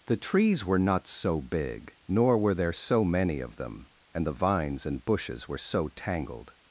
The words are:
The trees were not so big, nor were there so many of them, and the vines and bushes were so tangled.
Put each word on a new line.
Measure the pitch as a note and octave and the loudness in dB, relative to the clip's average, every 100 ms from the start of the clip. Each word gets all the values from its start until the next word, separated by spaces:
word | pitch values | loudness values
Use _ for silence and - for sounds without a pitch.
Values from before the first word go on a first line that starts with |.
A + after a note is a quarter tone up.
| - | 0
The | A2+ | -2
trees | - F#3+ A3 F3 | 2 2 4 2
were | F2+ F#2+ | 2 4
not | F#2+ F#2 - | 4 2 -2
so | - G2 D#2+ | -4 0 -2
big, | B1+ E2 C2+ A1 - - - | -2 -4 -4 -6 -14 -18 -2
nor | G2+ B2 A#2 | 2 4 4
were | G#2 | 2
there | F2+ E2+ | 2 0
so | - - A#2 | -2 0 2
many | F#2+ F2+ F2+ D2 | 4 2 2 -2
of | B1 - | -6 -8
them, | B1 G#1+ G#1+ _ _ | -10 -10 -16 _ _
and | E2 | -2
the | D#2+ | -2
vines | B1+ F#2 F#2+ D2+ C#2 | 0 2 2 0 -4
and | D#2 C2+ | -4 -4
bushes | - G#2+ - A#1+ - | 0 -2 -2 -10 -8
were | C#2 | -8
so | - G2+ D2+ | -4 -2 -2
tangled. | - - F2 C2 A#1 A1+ _ _ | -6 -6 -4 -6 -10 -14 _ _